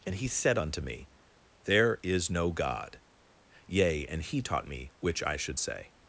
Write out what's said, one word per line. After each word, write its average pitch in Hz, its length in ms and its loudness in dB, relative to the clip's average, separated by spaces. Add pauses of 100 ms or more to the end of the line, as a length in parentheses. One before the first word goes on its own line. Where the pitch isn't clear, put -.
And 92 100 -2
he 123 120 -4
said 123 300 2
unto 78 240 -2
me: - 280 -10 (560)
There 110 380 6
is 90 260 2
no 85 220 2
God; 69 480 -4 (680)
yea, 87 400 2
and 80 140 -4
he 135 200 -2
taught - 260 -2
me 65 320 -10
which 85 240 -2
I 76 140 -2
should - 220 -4
say. - 340 -8 (180)